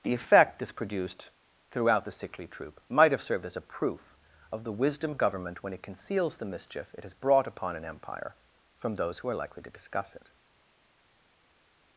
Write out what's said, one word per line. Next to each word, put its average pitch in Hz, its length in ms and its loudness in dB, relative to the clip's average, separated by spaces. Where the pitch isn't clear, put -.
The 123 120 2
effect - 420 8
this - 140 -8
produced 98 580 -4
throughout 113 380 4
the 101 60 -8
sickly - 360 -10
troop - 400 -12
might 147 240 6
have 131 100 0
served 95 220 -2
as 90 140 -8
a - 40 -6
proof - 560 -6
of 113 140 -8
the 113 80 -6
wisdom 143 420 0
a 147 40 -6
government 92 480 0
when 95 120 -6
it 90 100 -12
conceals 170 540 -2
the 110 80 -8
mischief - 500 -10
it - 80 -14
has 95 100 -14
brought 135 320 4
upon 90 300 -4
an 80 80 -8
empire, - 520 -10
from 110 180 -2
those 87 240 -2
who 127 80 -6
are 107 80 -2
likely - 260 -8
to 62 80 -14
discuss - 460 -8
it. - 160 -20